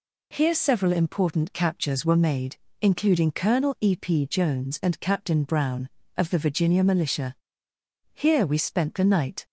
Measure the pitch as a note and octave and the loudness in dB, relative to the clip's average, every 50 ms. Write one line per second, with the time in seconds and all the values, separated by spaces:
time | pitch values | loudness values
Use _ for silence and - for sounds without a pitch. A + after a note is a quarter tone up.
0 | _ _ _ _ _ _ - - D4+ E4 E4+ - - - B3+ G3+ G3 F3+ F3 F3 | _ _ _ _ _ _ -2 0 0 0 0 0 0 0 0 2 2 0 2 2
1 | E3 - - - F#3+ E3+ - D#3+ D3+ - _ - F3 E3 E3 _ - D3 C#3 C3+ | 0 -2 0 -2 -2 0 0 -2 -4 -4 _ -2 -2 -2 -2 _ -4 -4 -4 -2
2 | - E3 E3+ E3+ E3+ D#3+ C#3+ C3 B2+ C3 - _ - - - _ - G3+ F#3 - | 0 2 2 4 2 2 0 -2 -4 -6 -8 _ -20 -20 -8 _ 2 2 2 2
3 | - G#3 F#3 E3+ E3 D#3+ - - F3 G#3 A#3+ C4 C#4 C#4+ C4+ _ - G3+ F#3 F#3 | 2 2 2 4 2 0 0 0 0 0 2 2 0 -2 -2 _ 0 0 0 0
4 | - - E3+ D3+ C#3+ D3 - F#3 F3+ D#3+ C3+ B2+ C3 C3+ D3 - - F#3 E3+ _ | -2 0 0 0 0 -2 -2 0 0 0 0 -2 -4 -6 -6 -2 -2 -2 -2 _
5 | - F#3 G3 G3 _ - D#3+ D#3 D3 - E3 D#3 C#3+ C3 B2+ B2+ C3 - - - | -2 -2 -2 -2 _ -2 0 0 0 0 0 0 0 -2 -4 -6 -8 -10 -12 -20
6 | - _ _ - F3+ E3 - D#3 D3+ D3+ C#3 - E3+ E3+ F3 F#3 F#3+ F#3+ F#3+ F3+ | -20 _ _ -4 -2 0 -2 0 0 -2 0 0 0 2 2 4 2 2 2 0
7 | D#3+ D3 - - C3+ B2+ - _ _ _ _ _ _ _ _ _ _ _ _ _ | 0 -2 -4 -6 -6 -8 -8 _ _ _ _ _ _ _ _ _ _ _ _ _
8 | _ _ _ - - D#4 D#4+ C#4 G3 C3+ D3 D3+ - - _ F3+ D#3 D3 - - | _ _ _ -2 0 2 2 2 2 2 0 -2 -2 -2 _ -2 -2 -2 -2 0
9 | F#3 G3+ G3+ E3+ C3+ C3 - - - _ | 2 2 2 2 0 -2 -6 -12 -16 _